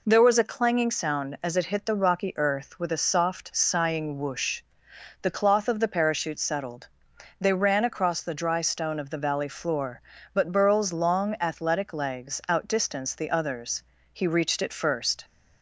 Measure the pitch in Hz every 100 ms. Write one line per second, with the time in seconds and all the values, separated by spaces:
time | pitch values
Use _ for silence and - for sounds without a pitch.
0 | - 220 240 233 220 - 240 240 233 -
1 | 160 147 139 143 175 175 165 202 - 208
2 | 185 175 190 - 147 139 - - 170 160
3 | - 180 175 185 - - - 175 165 160
4 | 151 139 143 127 - - _ _ _ -
5 | - - 185 - 202 208 208 220 214 175
6 | 156 156 156 151 - 147 131 120 - _
7 | _ - - _ 196 190 196 202 240 -
8 | 185 165 - 147 170 165 165 - 160 156
9 | 139 147 147 143 143 - 175 156 135 120
10 | - - - 196 185 190 202 208 196 170
11 | 170 185 202 214 170 - 165 170 202 156
12 | 139 127 135 - - 170 - 220 - 143
13 | 131 - 156 165 156 123 117 - _ _
14 | _ - 180 170 160 - 190 - 156 123
15 | - - - _ _ _